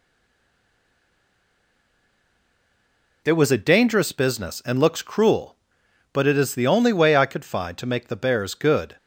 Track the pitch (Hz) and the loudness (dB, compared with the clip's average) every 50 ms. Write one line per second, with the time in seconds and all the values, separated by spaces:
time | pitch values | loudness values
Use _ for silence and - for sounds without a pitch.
0 | _ _ _ _ _ _ _ _ _ _ _ _ _ _ _ _ _ _ _ _ | _ _ _ _ _ _ _ _ _ _ _ _ _ _ _ _ _ _ _ _
1 | _ _ _ _ _ _ _ _ _ _ _ _ _ _ _ _ _ _ _ _ | _ _ _ _ _ _ _ _ _ _ _ _ _ _ _ _ _ _ _ _
2 | _ _ _ _ _ _ _ _ _ _ _ _ _ _ _ _ _ _ _ _ | _ _ _ _ _ _ _ _ _ _ _ _ _ _ _ _ _ _ _ _
3 | _ _ _ _ _ 147 165 165 147 123 131 107 - 147 165 214 247 233 226 208 | _ _ _ _ _ 0 2 2 4 2 2 0 2 2 4 4 4 2 0 -2
4 | 156 - - - 135 - - 104 98 80 - - _ 120 123 131 147 160 - - | -4 -4 -4 -4 -4 -4 -4 -6 -10 -10 -12 -12 _ -4 0 0 0 0 0 -4
5 | - - - - 220 214 139 90 - - _ _ _ _ _ _ _ _ _ _ | -14 -8 -2 2 2 2 2 0 -4 -10 _ _ _ _ _ _ _ _ _ _
6 | _ _ _ 139 131 143 143 143 139 - - 127 120 131 175 226 240 240 214 175 | _ _ _ 0 0 2 2 0 -2 -2 -2 -2 0 2 2 2 2 2 2 4
7 | 156 156 151 139 135 - - 165 - - - 101 90 85 85 - - 123 123 123 | 2 4 4 4 2 0 -2 -12 -10 -6 -6 -6 -6 -6 -10 -10 -6 -6 -6 -6
8 | _ _ 123 101 - 131 127 110 98 92 - _ - 151 151 107 82 76 - _ | _ _ -10 -6 -2 -2 -2 -2 -2 -6 -8 _ -2 0 0 0 -4 -8 -16 _
9 | _ | _